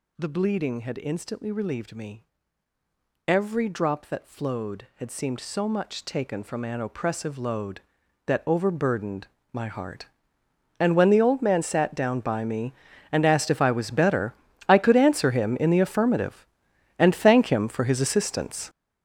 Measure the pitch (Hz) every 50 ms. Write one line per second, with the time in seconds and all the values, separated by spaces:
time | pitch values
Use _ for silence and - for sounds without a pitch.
0 | _ _ _ - 139 147 143 175 185 202 202 190 151 135 120 117 110 127 120 -
1 | - 143 156 175 - - - - - 214 208 214 208 185 139 117 110 - 110 110
2 | 110 104 104 110 _ _ _ _ _ _ _ _ _ _ _ _ _ _ _ _
3 | _ _ _ _ _ - 175 196 208 208 220 233 226 214 170 - 170 151 147 147
4 | - _ 151 - _ _ - - 147 135 127 117 110 104 101 98 117 _ _ _
5 | 127 120 - - 151 135 127 120 - - - 202 202 214 220 208 - _ - -
6 | - - - 151 131 - 113 101 104 - - 120 120 117 120 120 113 107 _ -
7 | - 170 165 - - 156 139 135 123 120 113 107 104 98 95 - _ _ _ _
8 | _ _ _ _ _ - 135 - - 156 165 175 185 196 180 143 143 131 120 107
9 | 104 101 98 95 - _ _ _ _ _ - 120 113 110 - 104 95 90 92 -
10 | - _ _ _ _ _ _ _ _ _ _ _ _ _ _ _ 170 175 170 170
11 | 180 196 208 214 226 240 269 262 247 208 190 170 160 - - 160 151 143 - 147
12 | 135 127 127 127 110 120 110 110 113 113 113 110 113 127 _ _ _ - - -
13 | _ _ - 156 156 156 156 147 - - 147 - 139 127 120 120 110 - 123 131
14 | 160 196 175 101 92 120 - _ _ _ _ _ - - 185 196 - 233 233 247
15 | 262 302 294 - - 135 120 127 107 104 123 - 151 160 170 180 190 - - 208
16 | 220 247 220 117 98 98 - - _ _ _ _ _ _ _ _ _ _ _ -
17 | 160 180 175 - - 214 226 254 233 - - 110 104 113 - - 120 123 131 123
18 | 135 - - 104 - - - - 69 - - - - - _ _ _ _ _ _